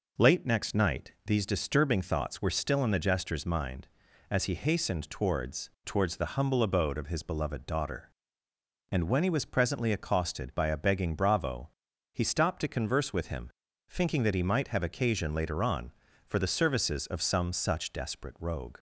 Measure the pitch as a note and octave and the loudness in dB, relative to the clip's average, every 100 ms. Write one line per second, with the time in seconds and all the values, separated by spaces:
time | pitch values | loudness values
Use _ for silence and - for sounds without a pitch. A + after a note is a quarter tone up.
0 | _ - A#2+ E3+ C3 A2 - G#2+ G2+ B1+ | _ 6 6 6 2 0 0 2 2 2
1 | - _ - G#2 F#2+ F#2+ - C#3 D3 G#2 | -8 _ 0 0 2 -4 0 2 4 2
2 | - D2 - - F#2+ - - C#3 B2 G2 | 2 -2 -2 -2 -2 -2 0 0 2 2
3 | F#2 F#2 - D#2 F2 E2 C2+ C2 - _ | 2 0 0 -4 0 -2 -2 -8 -14 _
4 | _ - _ G2+ - F2 D3 E3 - E2+ | _ -20 _ -2 0 -2 0 0 0 -4
5 | - - G2 D2 B1+ - - _ - G2+ | -4 -2 0 0 -2 -10 -14 _ -2 0
6 | F#2 - E2 - C3+ C3 G#2+ F2+ D2+ C#2 | 0 0 -4 0 0 2 2 2 2 -2
7 | C#2+ E2 - D#2 D2+ C#2+ - D#2+ D2 C2 | -4 -6 -4 -2 -2 -4 -4 -4 -2 -6
8 | - _ _ _ _ _ _ _ _ F#2 | -12 _ _ _ _ _ _ _ _ -2
9 | E2+ C3 F#3 D#3+ - - B2 C3 A2+ G#2 | 2 0 2 0 0 2 2 2 0 -2
10 | - G2 E2+ - C2 - D#2 D2+ G2 F#2+ | 0 0 0 -6 -6 -2 0 2 2 2
11 | F2 D#2+ G2 G#2+ C#2 B1 B1+ _ _ _ | 0 2 2 2 0 -6 -12 _ _ _
12 | _ - A#2 - E3+ - D3 - A2 C3 | _ -2 -2 2 2 0 -4 -2 2 0
13 | C#3 F#2 - C2 A#1 _ _ _ _ - | 2 -2 -2 -8 -10 _ _ _ _ -2
14 | E3+ B2 A2 F#2 F2+ A#2 - G2+ F2 - | 0 2 2 2 2 0 0 -2 -2 0
15 | B2 G#2+ E2 D#2+ D#2 D2+ A#2 D2 A#1+ _ | 0 0 0 -2 -2 0 0 -2 -6 _
16 | _ _ _ G2 F2+ - E3 C3 - C#2+ | _ _ _ 0 0 2 2 2 -2 -4
17 | - - - F#2+ F2 F2 - D#2+ - D#2+ | -4 -4 0 0 0 -2 -2 -2 -4 -8
18 | C#2 - C#2 - E2+ D#2+ A#1+ - | -8 -8 -12 -6 -4 -4 -8 -12